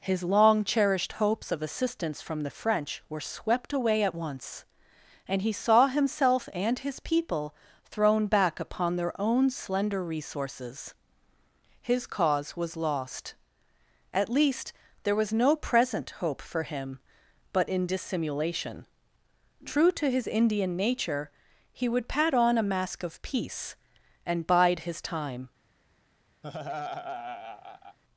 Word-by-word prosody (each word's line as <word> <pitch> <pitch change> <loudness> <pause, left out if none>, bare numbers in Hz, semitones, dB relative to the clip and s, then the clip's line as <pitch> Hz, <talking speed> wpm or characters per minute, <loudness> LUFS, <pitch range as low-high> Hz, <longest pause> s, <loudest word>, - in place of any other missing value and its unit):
His 185 -1 -1
long 210 +3 +6
cherished 200 -3 +2
hopes 215 +1 0
of 155 - -1
assistance 165 - -3
from 155 -1 -5
the 145 - -3
French 220 -5 -2
were 155 0 -7
swept 235 - -2
away 230 -6 +2
at 195 -5 +1
once, 155 -6 -8 0.6
and 195 0 0
he 220 +3 0
saw 230 +4 +6
himself 270 -2 +2
and 220 +7 0
his 275 -1 -6
people 155 - -1 0.3
thrown 210 0 +3
back 195 -5 +3
upon 175 -1 -2
their 175 +2 -3
own 245 +6 +3
slender 195 -5 -2
resources. 140 -5 -7 0.9
His 245 0 0
cause 150 -4 0
was 170 -1 -4
lost. 145 -5 -4 0.8
At 200 +3 +1
least, 275 +1 +2 0.3
there 205 0 +1
was 215 0 0
no 250 +7 +5
present 240 -5 +1
hope 160 -6 -2
for 165 - -3
him 135 -4 -7 0.5
but - - +2
in 185 -1 -1
dissimulation. 170 -4 -3 0.8
True 320 +5 +5
to 295 -5 0
his 255 -1 0
Indian 210 -5 +2
nature, 170 - -1 0.4
he 245 - -2
would 245 0 0
pat 305 +3 +2
on 240 -1 +5
a 220 -3 +2
mask 185 -1 -2
of 170 -2 -7
peace, 260 - -4 0.5
and 170 -2 -2
bide 180 -1 +5
his 170 -1 -7
time. 135 -6 -5
195 Hz, 130 wpm, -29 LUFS, 165-235 Hz, 0.9 s, long